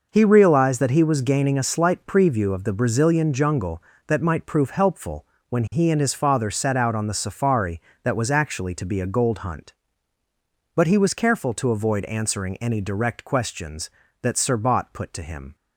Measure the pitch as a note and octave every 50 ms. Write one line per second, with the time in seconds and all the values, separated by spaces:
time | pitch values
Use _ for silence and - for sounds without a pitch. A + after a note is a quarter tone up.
0 | _ _ _ G#3 A3 G3+ G#3+ G#3 G3+ F3+ D3+ C3+ C3 C3+ C3 A#2+ C#3+ B2 C3 E3
1 | D#3+ D#3 D#3+ C#3 B2 C3 C3+ C#3 C#3 C#3 C#3 C3+ B2+ - - - E3+ F3 F3+ -
2 | _ - - G3 F#3+ F3 B2 G#2+ G#2 G2 F#2+ F#2 F#2+ A#2 G2 G2 B2 A#2+ A2 C3
3 | D#3 E3 E3 E3 D#3+ D#3 C3+ B2 D3 D3 D3+ C3+ F#2+ E2+ E2 E2 _ _ _ _
4 | _ - D#3 C#3 A2 E3+ E3 - _ - - D#3 C#3 - - - G3 G3 - -
5 | - F2 D2+ D2+ _ _ _ _ _ _ B2 B2 A2+ G#2 - D3 E3+ E3 D#3+ D3+
6 | C#3+ B2+ - - - C#3+ C#3 B2 A2+ G#2 - - - C#3 C3 C3 A#2+ A#2+ A2 A2
7 | G#2 G#2+ G2+ - - G#2 - - C#3 C#3 C3 A#2+ G2 F2 E2+ E2 _ _ _ _
8 | _ B2+ G#2 G#2 A#2 A2 C#3+ D3+ D3+ - - - F#2 F#2 F2+ - G2+ F2+ G#2 F#2+
9 | F2+ F#2+ F#2+ B2 A#2+ A#2 A2 - - F2 D#2+ - _ - _ _ _ _ _ _
10 | _ _ _ _ _ _ _ _ _ _ _ _ _ _ _ D#3+ D#3+ D#3+ G3+ G#3
11 | G3 F#3 - - - A3+ A#3 - - C3 G#2+ - - B2+ A2+ G#2 G#2+ A2 G#2+ G2+
12 | F2+ - A2 A2 A2 G#2+ - G#2 F#2+ F#2 G2 - A#2 A#2 A#2 G#2+ G2 G#2 G2+ G2+
13 | A#2 A#2+ - - _ - - C3 A2 - - - E2+ D2+ D#2 D#2+ - - _ _
14 | _ _ _ _ - B2 G#2+ - - - C3 A2 G#2+ B2+ A#2+ G2 - _ _ -
15 | G2+ - - - E2+ D2+ E2 C#2+ C2+ C#2 D2 _ _ _ _